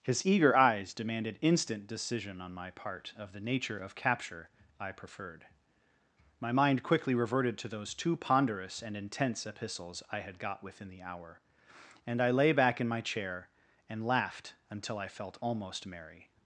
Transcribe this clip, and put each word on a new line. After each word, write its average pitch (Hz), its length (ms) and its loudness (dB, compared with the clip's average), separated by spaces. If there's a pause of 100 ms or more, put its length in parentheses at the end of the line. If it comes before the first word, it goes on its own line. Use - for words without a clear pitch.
His - 220 0
eager 175 300 8
eyes 113 400 6
demanded 110 460 -4
instant 156 440 4
decision 101 560 -6
on 90 140 -10
my 90 160 -8
part - 440 -10
of 101 180 -12
the 104 60 -12
nature 117 380 -2
of 95 160 -10
capture 90 560 0 (300)
I 98 120 -6
preferred. 85 540 -14 (920)
My 117 120 -4
mind 135 300 4
quickly 156 320 0
reverted 120 460 0
to - 80 -8
those 104 260 -8
two 170 220 -2
ponderous 117 680 2
and 107 160 -8
intense 104 480 -2
epistles 92 560 -10 (100)
I 104 100 -4
had 98 180 -14
got 98 240 -8
within 98 260 -14
the 92 140 -16
hour, 87 380 -12 (680)
and 120 120 -2
I 123 120 4
lay 139 200 6
back 127 300 4
in 120 60 0
my 117 140 -2
chair 95 480 -6 (380)
and 110 200 -6
laughed 120 480 -2 (160)
until 107 260 -8
I 98 100 -6
felt 95 320 -12
almost 110 460 -6
merry. 85 460 -16 (140)